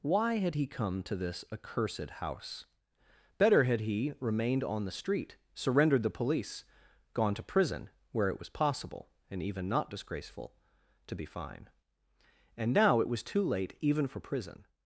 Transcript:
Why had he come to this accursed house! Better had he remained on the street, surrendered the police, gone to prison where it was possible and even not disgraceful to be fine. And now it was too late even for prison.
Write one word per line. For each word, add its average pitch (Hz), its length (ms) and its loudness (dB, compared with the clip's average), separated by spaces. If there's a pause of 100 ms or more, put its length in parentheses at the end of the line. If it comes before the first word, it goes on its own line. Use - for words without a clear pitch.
Why 214 340 2
had 190 200 0
he 147 100 2
come 95 380 -2
to - 120 -4
this 87 360 -4
accursed 104 580 -4
house! - 560 -8 (720)
Better 196 280 8
had 123 160 2
he 110 380 0
remained 120 440 2
on 104 220 -2
the 92 60 -4
street, - 460 -4 (160)
surrendered 139 500 4
the 107 60 2
police, 127 560 -2 (480)
gone 104 220 2
to 101 80 -10
prison 101 460 0 (220)
where 104 180 2
it - 100 -4
was - 100 -12
possible - 600 -2 (200)
and 95 140 -4
even 92 260 -2
not 123 200 0
disgraceful - 680 -10 (520)
to - 80 -6
be 85 100 -6
fine. 71 440 -10 (880)
And 117 160 0
now 165 260 6
it 107 80 2
was 117 160 -4
too 202 200 0
late 98 360 -2
even 147 280 2
for - 120 -8
prison. - 460 -8 (200)